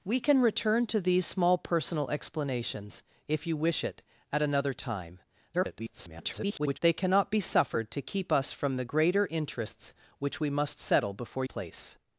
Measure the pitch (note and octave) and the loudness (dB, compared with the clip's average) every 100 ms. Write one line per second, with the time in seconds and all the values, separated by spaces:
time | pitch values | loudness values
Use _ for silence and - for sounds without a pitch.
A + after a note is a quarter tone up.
0 | F3+ B3 D4 C#4 B3 - G#3+ A3+ A#3+ G#3+ | 0 0 4 6 6 2 0 2 2 0
1 | F3+ F3+ F3 - F3 F3+ - E3+ - D#3+ | 4 2 2 2 4 4 2 -2 0 -2
2 | C#3+ C#3+ - D#3 C#3 B2 A#2 G#2+ G#2 - | -2 -4 -4 -4 -2 -2 -4 -6 -10 -14
3 | _ _ - D3+ E3+ D#3 E3 D#3 A2+ - | _ _ -4 -4 -2 0 0 0 -4 -6
4 | _ _ _ D3 D3 C#3+ C#3 B2+ C3 G2+ | _ _ _ 0 2 2 0 -4 -4 -4
5 | E2+ F2+ _ _ _ F3 C3 - - - | -6 -14 _ _ _ -2 -2 -4 -10 -8
6 | - D#3+ - - G3+ - D3+ C3+ E3+ E3 | -14 -10 -8 -4 -4 0 -2 2 2 2
7 | F#3 F#3+ - A3 - F#3 C#3+ A#2 A2+ - | 2 2 2 0 2 2 2 -2 -2 -6
8 | - G3 F3+ D3 C3 - C#3 C3 A#2+ D3 | -4 -4 2 2 2 -2 -2 -2 0 2
9 | D#3+ F#3+ G3+ E3 D3 - G#2+ - - _ | 2 2 0 -2 -4 -4 -6 -8 -20 _
10 | - _ - - D3 C#3+ D3 - - D#3+ | -20 _ -4 0 0 0 -2 -4 0 2
11 | G#2+ G2+ A#2+ C3 C3 A#2 F2 - - - | 2 -4 -6 -4 -4 -4 -8 -10 -16 -20
12 | _ | _